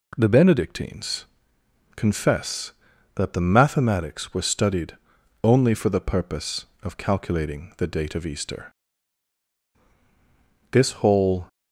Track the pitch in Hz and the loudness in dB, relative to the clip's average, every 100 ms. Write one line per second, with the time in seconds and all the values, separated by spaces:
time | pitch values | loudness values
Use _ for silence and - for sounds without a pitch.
0 | _ - 110 120 185 147 80 - - - | _ 0 4 6 6 4 0 -8 -12 -10
1 | - - - _ _ _ _ _ _ - | -10 -10 -12 _ _ _ _ _ _ -2
2 | 107 - - 92 - - - _ _ _ | 0 2 0 0 -4 -10 -12 _ _ _
3 | _ - 95 90 87 107 147 - 120 95 | _ -4 -4 0 4 6 4 2 0 -2
4 | 78 - - 92 - - 104 92 78 - | -4 -12 -8 -6 -6 -2 0 0 -6 -12
5 | _ _ _ _ 110 131 123 107 110 95 | _ _ _ _ 4 4 4 0 0 -2
6 | - 95 - 71 - - - _ 90 - | -2 -4 -4 -10 -8 -12 -14 _ -14 -8
7 | - 98 - 85 76 73 85 _ 85 80 | -2 -2 -2 -4 -4 -8 -14 _ -6 -4
8 | 76 85 82 71 - - - _ _ _ | -6 -6 -8 -10 -10 -12 -16 _ _ _
9 | _ _ _ _ _ _ _ _ _ _ | _ _ _ _ _ _ _ _ _ _
10 | _ _ _ _ _ _ _ 120 131 - | _ _ _ _ _ _ _ 0 0 0
11 | 107 101 95 92 87 _ _ | 2 4 2 -2 -6 _ _